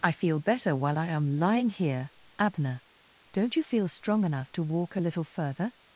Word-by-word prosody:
"I 175 - +6
feel 160 -1 +1
better 215 - +2
while 145 +3 +1
I 160 +1 0
am 150 -3 0
lying 220 +9 +4
here, 145 -9 -2 0.3
Abner." 150 -11 0 0.5
"Don't 230 +9 +1
you 320 - +4
feel 225 - 0
strong 210 +5 +1
enough 135 -5 -3
to 175 - -2
walk 170 +4 -2
a 190 - 0
little 170 -1 -1
further?" 165 - -4
170 Hz, 190 wpm, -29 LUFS, 145-205 Hz, 0.5 s, I